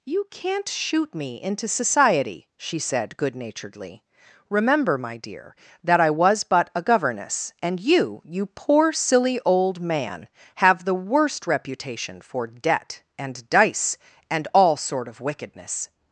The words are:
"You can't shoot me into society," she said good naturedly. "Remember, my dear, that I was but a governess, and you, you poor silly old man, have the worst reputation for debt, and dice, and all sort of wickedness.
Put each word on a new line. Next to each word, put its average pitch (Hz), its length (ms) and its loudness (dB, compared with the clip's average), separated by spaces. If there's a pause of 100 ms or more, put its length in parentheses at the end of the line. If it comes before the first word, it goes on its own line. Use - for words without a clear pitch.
"You 381 280 -4
can't 392 360 -6
shoot - 460 -4
me 135 280 -8
into 202 260 -4
society," 180 800 2 (100)
she - 220 -6
said 113 380 -4
good 135 180 -2
naturedly. 101 680 -12 (460)
"Remember, 220 480 2
my 117 200 -8
dear, 107 380 -14 (280)
that 170 180 4
I 160 80 6
was 180 340 4
but - 300 2
a 175 80 -4
governess, 143 800 0
and 180 160 -2
you, 175 460 0
you 180 220 -4
poor 311 460 2
silly 254 520 0
old 185 360 2
man, 131 480 -4 (280)
have 185 280 4
the 185 100 0
worst 233 520 0
reputation 127 760 -4
for 123 240 -6
debt, - 560 -4 (160)
and 123 320 -10
dice, - 480 2 (320)
and 156 240 -4
all 180 220 6
sort 127 320 -6
of 117 120 -18
wickedness. 120 680 -8 (220)